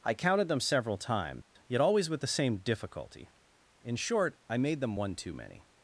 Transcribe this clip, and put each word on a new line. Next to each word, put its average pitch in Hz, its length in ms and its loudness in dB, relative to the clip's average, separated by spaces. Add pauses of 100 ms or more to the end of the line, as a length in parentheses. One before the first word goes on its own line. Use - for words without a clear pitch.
I 113 120 2
counted 190 320 4
them 156 120 2
several 117 380 0
times, 82 680 -4
yet 123 120 0
always 180 300 4
with 156 120 -2
the 135 60 -4
same 123 300 0
difficulty. 92 720 -6 (540)
In 120 120 -4
short, 190 440 0 (100)
I 117 80 0
made 143 240 0
them 110 160 -2
one 98 180 -2
too 82 200 -8
many. 50 320 -14 (180)